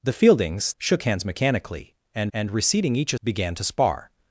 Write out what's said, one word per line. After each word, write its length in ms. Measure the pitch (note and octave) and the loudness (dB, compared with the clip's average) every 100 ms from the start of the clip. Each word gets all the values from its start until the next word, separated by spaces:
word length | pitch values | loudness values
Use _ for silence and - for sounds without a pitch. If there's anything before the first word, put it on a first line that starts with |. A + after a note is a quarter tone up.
The 100 | B2 | -4
Fieldings, 600 | - A3+ D3+ E2+ F#2+ - - | 6 6 6 2 -2 -6 -6
shook 240 | - F3+ | -2 0
hands 240 | - G2 G2 | 0 -2 -4
mechanically, 680 | F2+ C3+ A#2 - F2 F#2 _ _ | -2 0 0 -4 -12 -12 _ _
and 180 | A2 G#2 | -6 -4
and 180 | A2 G#2 | -4 -4
receding 460 | A2 - G#3 F3 B2 | -2 0 0 0 -2
each 180 | D3+ | -2
a 60 | C3 | -2
began 320 | A#2 G2+ F2 E2+ | -4 -2 -4 -4
to 80 | |
spar. 480 | G2 - A#2+ D2 - _ _ | -6 0 0 0 -10 _ _